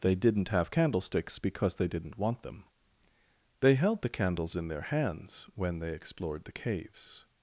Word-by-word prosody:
They 95 0 +5
didn't 105 -1 +3
have 90 -6 +2
candlesticks 155 - +2
because - - 0
they 90 - +1
didn't 80 -2 -6
want 115 +4 -1
them; - - -13 0.9
they 135 +1 +9
held 205 +10 +3
the - - 0
candles 90 -7 -1
in 85 -2 -3
their 75 -2 -5
hands 150 - -2
when 90 -2 -2
they 80 0 -4
explored 75 0 -6
the - - -13
caves." - - -5
95 Hz, 170 wpm, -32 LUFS, 85-120 Hz, 0.9 s, they